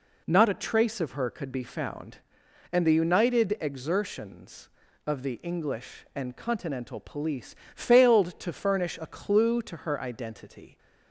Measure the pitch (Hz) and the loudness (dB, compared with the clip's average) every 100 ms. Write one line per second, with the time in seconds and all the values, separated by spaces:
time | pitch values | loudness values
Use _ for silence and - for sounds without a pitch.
0 | _ _ - 175 220 190 - 220 233 - | _ _ 2 6 6 2 0 2 2 0
1 | 156 143 123 - 139 131 123 - 131 - | -4 -2 -4 -4 -6 -6 -6 -6 -6 -8
2 | 107 - _ _ _ _ - 180 160 160 | -12 -16 _ _ _ _ -2 2 4 2
3 | 165 180 247 240 202 202 151 135 131 190 | 4 4 4 2 0 -2 -4 -4 -2 -2
4 | 208 - 104 92 95 - - _ _ _ | -4 -10 -12 -14 -18 -20 -20 _ _ _
5 | - 139 131 123 170 175 151 120 - - | -6 -4 -4 -6 -4 -4 -4 -6 -8 -20
6 | - - 127 - - 233 165 131 120 113 | -12 -8 -8 -6 -4 -4 -2 -4 -6 -10
7 | - 147 160 135 - - - - - 247 | -10 -6 -4 -6 -10 -20 -20 -14 6 8
8 | 247 226 180 - - - 196 190 175 - | 8 6 2 -4 -10 -4 -2 0 -2 -6
9 | 160 - - 202 233 233 233 165 - 147 | -12 -12 2 4 4 0 -4 -8 -4 -4
10 | 127 117 113 110 - - 76 _ _ _ | -4 -6 -8 -8 -16 -18 -20 _ _ _
11 | _ | _